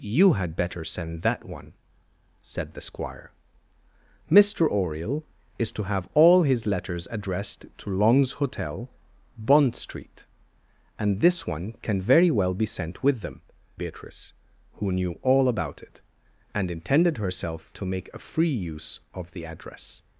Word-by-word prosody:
"You 160 - +5
had 90 -5 -3
better 85 -1 -3
send 85 -1 -4
that - - +1
one," - - -12 0.7
said - - -5
the - - -9
squire. - - -7 1.0
"Mister 205 -4 +7
Oriel 100 - -1 0.3
is 115 -2 +1
to 105 - -3
have 95 -2 -2
all 170 +4 +8
his 130 -6 +1
letters 90 -4 -2
addressed 100 -3 -3
to - - -8
Long's 120 +8 +3
Hotel, 100 - -4 0.5
Bond 135 +3 +4
Street, - - -7 0.7
and 100 -2 0
this 175 +3 +4
one 90 +8 -5
can 105 -4 -1
very 145 - +6
well 95 -8 +1
be 110 +4 0
sent 85 -4 -3
with 135 -3 +3
them," 90 - -9 0.4
Beatrice, - - -7 0.4
who 100 -2 -3
knew 90 -1 -1
all 130 0 +4
about 80 - -2
it, - - -18 0.5
and 95 -3 -1
intended 135 - +2
herself 90 -5 -3
to 100 - -6
make 95 0 -5
a - - -10
free 160 -2 0
use 80 -6 -4
of 90 -1 -9
the 85 -3 -8
address. 80 -1 -9
100 Hz, 150 wpm, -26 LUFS, 90-135 Hz, 1.0 s, all